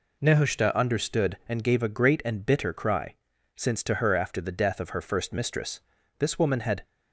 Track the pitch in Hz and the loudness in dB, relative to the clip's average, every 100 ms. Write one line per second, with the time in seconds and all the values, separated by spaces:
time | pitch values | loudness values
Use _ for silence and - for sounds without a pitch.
0 | _ _ 143 151 139 - 107 107 123 113 | _ _ 4 4 4 2 2 2 0 0
1 | - 113 95 - - 117 117 123 113 107 | 0 0 0 -2 -6 -2 2 2 0 2
2 | 123 147 120 110 104 139 90 - 110 92 | 2 2 -2 -4 0 0 0 -4 0 0
3 | - - _ _ _ - 131 117 - 110 | -2 -14 _ _ _ -4 -2 -2 -2 0
4 | 110 90 87 - 90 90 101 - 90 90 | 2 0 0 -4 -6 0 0 0 -6 -6
5 | - 98 - 113 120 - - - _ _ | -2 -4 -2 -4 -4 -6 -8 -10 _ _
6 | _ _ 156 - - 127 117 98 - _ | _ _ -4 0 0 0 0 -4 -6 _
7 | _ | _